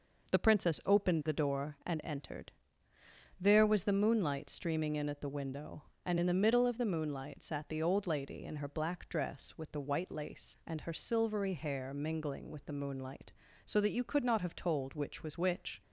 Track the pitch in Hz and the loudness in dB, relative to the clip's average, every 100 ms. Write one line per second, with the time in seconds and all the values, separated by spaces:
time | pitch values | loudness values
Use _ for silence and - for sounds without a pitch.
0 | _ _ - 185 220 214 170 156 - 202 | _ _ -2 2 4 4 2 0 4 4
1 | 190 165 151 151 143 139 147 151 - 160 | 6 2 2 0 0 0 -4 -6 -4 -4
2 | - 143 - - - _ _ _ _ _ | -2 -6 -6 -10 -12 _ _ _ _ _
3 | - - - - 185 214 214 208 - 196 | -20 -20 -20 0 6 6 6 4 2 2
4 | 214 226 160 139 - - 170 160 151 151 | 4 4 2 0 -4 -4 -2 0 0 0
5 | 147 147 143 143 135 139 151 165 - _ | -2 -2 -4 -4 -4 -6 -8 -12 -14 _
6 | - 170 175 180 208 240 247 233 226 165 | -2 2 2 4 4 4 2 2 0 0
7 | 156 139 143 - - 151 - 156 160 196 | -2 -4 -6 -10 -6 -6 -4 0 2 2
8 | 196 151 139 - 156 151 143 - 156 180 | 0 -2 -4 -8 -6 -6 -4 -2 -2 -4
9 | - 165 131 131 - - 160 151 139 147 | -4 -2 -2 -4 -6 -6 -6 -6 0 -2
10 | 185 156 151 - - - - 160 - 160 | -2 -6 -6 -8 -10 -10 -6 -6 -4 -6
11 | - 226 226 208 196 170 151 139 131 143 | 0 2 2 0 -2 -2 -2 -2 -4 -4
12 | 151 160 147 139 131 147 - 143 143 135 | -2 -2 -2 -6 -8 -10 -6 -4 -4 -4
13 | 131 - - - - - - 208 208 208 | -6 -10 -16 -20 -20 -18 0 2 2 0
14 | 247 294 247 220 175 - 180 151 135 151 | 0 0 2 0 0 -2 0 0 -2 -4
15 | 139 - 156 156 180 175 - - _ | -4 -4 -8 0 0 0 -8 -14 _